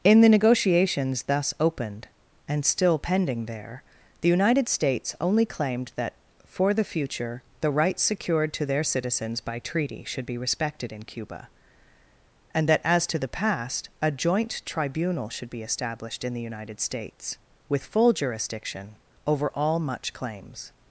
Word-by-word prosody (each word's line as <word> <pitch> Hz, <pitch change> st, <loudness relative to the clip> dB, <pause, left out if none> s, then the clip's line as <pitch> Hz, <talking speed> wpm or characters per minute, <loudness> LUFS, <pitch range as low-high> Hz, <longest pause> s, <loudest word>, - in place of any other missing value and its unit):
In 215 Hz, +4 st, +10 dB
the 225 Hz, -, +10 dB
negotiations 185 Hz, -, +5 dB
thus 140 Hz, 0 st, +1 dB
opened, 120 Hz, -9 st, -1 dB, 0.4 s
and 145 Hz, -1 st, -2 dB
still 175 Hz, 0 st, +5 dB
pending 160 Hz, -9 st, -1 dB
there, 115 Hz, +2 st, -11 dB, 0.4 s
the 170 Hz, -, +4 dB
United 230 Hz, +9 st, +4 dB
States 130 Hz, -, 0 dB
only 210 Hz, +7 st, +4 dB
claimed 130 Hz, -, -4 dB
that -, -, -4 dB, 0.3 s
for 195 Hz, +2 st, +1 dB
the 220 Hz, +1 st, +2 dB
future 125 Hz, -, -5 dB, 0.2 s
the 155 Hz, -, +2 dB
rights 155 Hz, +6 st, +2 dB
secured 160 Hz, -7 st, +2 dB
to 150 Hz, -, -2 dB
their 140 Hz, +2 st, 0 dB
citizens 120 Hz, -5 st, -1 dB
by 115 Hz, +2 st, -6 dB
treaty 140 Hz, -4 st, -4 dB
should 130 Hz, -3 st, -5 dB
be 120 Hz, -1 st, -6 dB
respected 140 Hz, 0 st, -2 dB
in 110 Hz, 0 st, -11 dB
Cuba, 110 Hz, -1 st, -12 dB, 1.0 s
and 160 Hz, -1 st, +1 dB
that 155 Hz, -1 st, +5 dB
as 175 Hz, 0 st, +4 dB
to 160 Hz, -, -1 dB
the 135 Hz, -, -3 dB
past 155 Hz, -, -2 dB
a 155 Hz, -, +3 dB
joint 180 Hz, -, 0 dB
tribunal 160 Hz, -3 st, -2 dB
should 120 Hz, +1 st, -8 dB
be 120 Hz, -, -8 dB
established 115 Hz, 0 st, -4 dB
in 125 Hz, 0 st, -3 dB
the 120 Hz, -, -5 dB
United 110 Hz, -2 st, -9 dB
States -, -, -4 dB, 0.3 s
with 140 Hz, -1 st, -1 dB
full 235 Hz, +2 st, +5 dB
jurisdiction 110 Hz, -, -4 dB, 0.3 s
over 150 Hz, -1 st, +1 dB
all 155 Hz, +3 st, +1 dB
much 140 Hz, -7 st, -4 dB
claims. 110 Hz, -6 st, -10 dB
145 Hz, 155 wpm, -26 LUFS, 120-175 Hz, 1.0 s, In